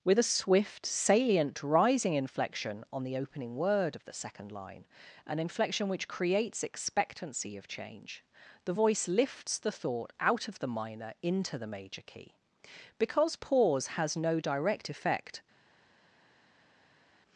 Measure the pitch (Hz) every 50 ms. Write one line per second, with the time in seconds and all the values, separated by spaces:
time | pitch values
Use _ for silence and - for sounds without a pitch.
0 | _ 180 190 226 233 - - - - 196 185 196 208 - - - - - - -
1 | - - 196 226 262 247 202 175 147 135 - - - 143 151 160 196 240 277 247
2 | - 190 156 143 131 - - - 127 - - - - 113 104 104 - _ - 135
3 | 131 131 131 131 139 - - 147 127 117 120 127 165 196 208 202 185 156 - 110
4 | _ - - - - 110 _ - 107 101 104 101 95 92 95 - - _ _ -
5 | - - - - _ - 151 156 160 170 - - 220 156 - - 214 196 190 180
6 | - - - - 185 175 185 202 240 196 - - - - - - - - _ 202
7 | - - - - 185 156 113 - - 104 104 98 - - - - 104 107 110 104
8 | 107 - - - _ _ _ - - - - _ _ - 180 208 220 220 220 -
9 | - 180 175 214 277 - - - - - - - - - - - - 147 120 117
10 | 113 - - - - 180 233 220 - - 196 - - 131 117 110 110 113 110 110
11 | 113 110 - _ - 175 185 190 185 - - 123 113 107 107 98 98 98 - -
12 | - - - - 95 - _ _ _ _ _ _ - - - - - - _ _
13 | 226 - - 294 311 330 - - - - 277 262 233 175 143 131 127 - - -
14 | 160 151 - 165 160 165 165 160 156 156 139 139 151 196 220 - - - 147 -
15 | - 175 139 - _ - - - _ _ _ _ _ _ _ _ _ _ _ _
16 | _ _ _ _ _ _ _ _ _ _ _ _ _ _ _ _ _ _ _ _
17 | _ _ _ _ _ _ _